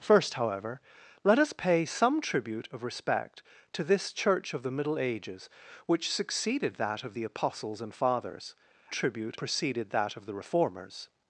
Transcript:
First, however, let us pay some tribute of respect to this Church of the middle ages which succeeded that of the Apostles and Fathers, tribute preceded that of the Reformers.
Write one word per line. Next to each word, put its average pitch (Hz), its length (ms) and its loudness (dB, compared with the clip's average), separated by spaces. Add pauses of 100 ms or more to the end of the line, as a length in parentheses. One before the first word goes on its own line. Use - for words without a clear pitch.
First, 208 320 6
however, 113 480 -2 (420)
let 208 140 6
us 294 160 2
pay 170 320 2
some 269 360 2
tribute 113 520 -4
of 113 100 -10
respect 113 600 -2 (300)
to 175 100 -4
this 190 280 2
Church - 440 0
of 123 80 -6
the 127 80 -2
middle 147 260 -2
ages 110 500 -4 (380)
which 170 260 2
succeeded 208 640 -2
that 107 280 -2
of 104 120 -10
the 113 120 -4
Apostles 107 560 -4
and 110 120 -8
Fathers, 120 600 0 (360)
tribute 113 460 -2
preceded 120 560 -2
that 104 260 0
of 98 80 -16
the 107 80 -6
Reformers. 98 760 -2 (220)